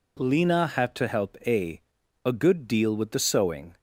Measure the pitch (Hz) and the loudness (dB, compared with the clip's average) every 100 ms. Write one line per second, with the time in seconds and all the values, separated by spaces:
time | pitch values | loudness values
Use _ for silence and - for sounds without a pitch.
0 | _ - 127 147 175 170 165 - 123 - | _ -4 0 2 4 2 0 0 -2 -2
1 | 120 110 101 - - 113 85 80 _ _ | -2 -2 -4 -6 -2 0 -2 -8 _ _
2 | _ _ 127 117 156 180 117 110 110 107 | _ _ -4 2 2 2 0 0 2 0
3 | 107 - - 127 92 76 82 - | -4 -2 0 2 0 -2 -12 -20